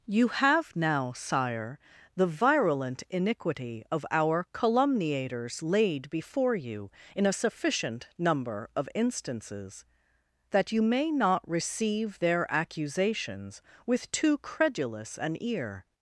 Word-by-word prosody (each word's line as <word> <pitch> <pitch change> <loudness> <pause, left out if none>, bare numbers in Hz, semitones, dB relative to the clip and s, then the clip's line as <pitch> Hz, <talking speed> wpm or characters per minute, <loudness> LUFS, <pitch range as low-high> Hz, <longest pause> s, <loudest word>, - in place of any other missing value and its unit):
You 230 +2 +4
have 285 - +4
now, 150 -6 +1
Sire, 125 -1 -3 0.4
the 185 0 +4
virulent 150 - +2
iniquity 160 - -3
of 160 -2 -2
our 160 +3 +2
calumniators 155 - +1
laid 165 -5 +1
before 240 - 0
you 110 - -8 0.3
in 200 - +2
a 195 - +4
sufficient 215 - -1
number 130 -11 -1
of 145 - -2
instances, 110 - -4 0.7
that 195 0 +3
you 225 0 +2
may 250 +8 +3
not 190 -11 +3
receive 210 +5 -1
their 170 0 +3
accusations 150 - -2 0.2
with 245 0 0
too 305 -2 +3
credulous 125 - -2
an 160 +2 -3
ear. 120 - -5
165 Hz, 115 wpm, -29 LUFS, -, 0.7 s, You